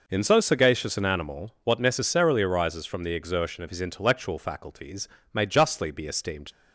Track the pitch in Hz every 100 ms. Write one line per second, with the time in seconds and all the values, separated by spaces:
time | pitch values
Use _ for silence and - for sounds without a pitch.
0 | _ 98 104 226 - 135 127 120 107 101
1 | 98 92 73 71 104 _ - 117 127 123
2 | 120 170 170 123 95 90 85 80 - 92
3 | 85 85 82 87 85 - 85 90 90 -
4 | 104 127 - 78 - 76 76 - - 98
5 | - - _ 107 104 139 156 - 80 73
6 | 76 - - 76 73 _ _